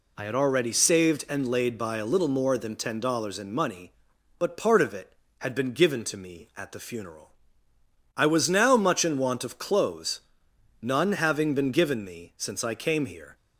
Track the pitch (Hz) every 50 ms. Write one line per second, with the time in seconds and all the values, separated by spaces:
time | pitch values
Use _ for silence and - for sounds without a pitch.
0 | _ _ _ - 104 104 113 131 143 139 131 131 120 117 107 - - - 170 165
1 | 165 160 156 135 - - 143 143 135 120 123 123 123 123 120 104 117 113 113 110
2 | 107 113 160 190 175 143 135 135 131 135 131 117 - 110 110 - - 123 110 110
3 | 110 127 123 117 110 104 92 98 101 98 107 151 165 123 98 87 90 - _ _
4 | _ _ _ _ _ _ _ _ 175 170 175 - - 220 226 196 147 107 95 95
5 | - _ _ _ _ _ _ _ - 131 120 131 135 127 117 - 170 165 143 120
6 | 104 - - 101 92 90 87 82 80 _ _ 101 98 - - 104 - - 123 113
7 | 98 87 78 78 76 _ _ _ _ _ _ _ _ _ _ _ _ _ _ _
8 | _ _ _ - 139 151 160 160 127 151 180 196 226 262 269 233 196 180 165 -
9 | - 170 151 135 135 127 127 120 - 117 - _ - - 196 202 151 101 85 82
10 | 80 - - - _ _ _ _ _ _ _ _ _ _ _ _ - 120 131 139
11 | 175 202 196 147 165 156 147 143 156 156 135 135 139 135 120 165 175 147 135 113
12 | 101 92 87 85 87 - _ _ - - 104 - - 117 113 - - 165 160 156
13 | 139 107 85 82 76 69 - _ _ _ _